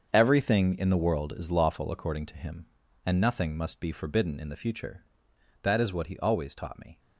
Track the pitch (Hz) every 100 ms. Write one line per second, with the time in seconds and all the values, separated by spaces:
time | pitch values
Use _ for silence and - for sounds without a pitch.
0 | _ 104 117 143 - 104 92 92 95 92
1 | 82 78 76 - 82 87 80 - 78 80
2 | 85 76 78 73 78 82 - _ _ _
3 | - 90 113 - 82 78 80 - 82 -
4 | 78 110 92 71 76 73 117 113 - -
5 | _ _ _ _ _ _ 98 110 113 90
6 | 80 85 101 104 69 - 85 - - -
7 | _